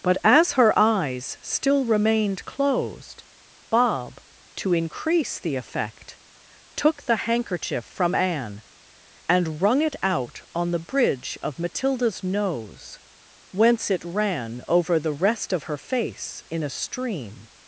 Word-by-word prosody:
But 180 0 +3
as 330 +4 +7
her 245 -5 +5
eyes 180 - +2
still 275 -1 +1
remained 215 -3 +2
closed, 280 -1 -2 0.5
Bob, 220 - +1 0.4
to 190 - -1
increase 270 - 0
the 160 -6 -3
effect, 115 -3 -6 0.6
took 295 -1 +2
the 235 -3 0
handkerchief 230 -6 -2
from 180 -1 -1
Anne 130 - -1 0.7
and 170 -3 +2
wrung 230 +9 +4
it 310 -2 0
out 175 -11 -1
on 175 0 -1
the 170 - 0
bridge 165 - 0
of 150 - -5
Matilda's 240 +5 -1
nose, 185 - -4 0.5
whence 225 +2 +3
it 185 -4 0
ran 170 - -3
over 175 -1 +3
the 155 -1 -2
rest 195 +7 0
of 170 -6 -2
her 150 - -5
face 240 - -4
in 165 0 -3
a 145 - -3
stream. 130 - -6
185 Hz, 130 wpm, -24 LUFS, 155-235 Hz, 0.7 s, as